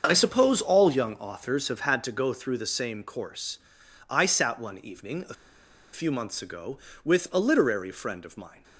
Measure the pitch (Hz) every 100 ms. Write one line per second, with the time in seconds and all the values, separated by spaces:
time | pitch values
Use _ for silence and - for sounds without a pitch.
0 | - 180 - 254 269 262 - 190 190 131
1 | 113 104 101 98 - 139 139 120 - 131
2 | 127 110 131 127 - 123 110 - 123 107
3 | 101 127 90 - - - _ _ - -
4 | - 135 185 - 131 117 110 95 107 90
5 | 98 160 - - - - _ - - -
6 | 165 131 110 - 95 90 90 139 - -
7 | 147 180 - 185 226 302 135 104 92 -
8 | 117 90 82 - 85 - -